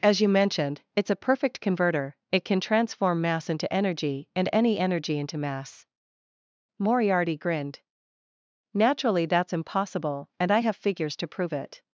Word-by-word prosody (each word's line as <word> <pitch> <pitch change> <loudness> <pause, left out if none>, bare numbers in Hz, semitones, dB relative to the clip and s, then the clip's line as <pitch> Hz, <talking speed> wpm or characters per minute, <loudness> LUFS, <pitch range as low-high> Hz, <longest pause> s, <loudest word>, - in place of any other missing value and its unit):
"As 205 -1 +6
you 215 - +5
mentioned, 195 -8 +2
it's 205 -1 +1
a 205 - +3
perfect 260 +5 0
converter 175 -8 0 0.2
it 190 -1 +2
can 190 -2 +1
transform 200 -5 +1
mass 165 -1 -1
into 165 +2 -2
energy, 155 -8 -1
and 185 0 +1
any 220 0 +4
energy 170 -5 0
into 145 +2 -6
mass." 135 -3 -7 0.9
Moriarty 200 -7 +2
grinned. 145 -4 -4 0.9
"Naturally 220 -5 +3
that's 175 +2 +1
impossible 170 -4 -3
and 180 +2 +1
I 210 - +6
have 225 -3 +1
figures 170 -9 -2
to 170 - -4
prove 175 +1 -5
it." 140 -2 -7
180 Hz, 150 wpm, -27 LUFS, 155-205 Hz, 0.9 s, As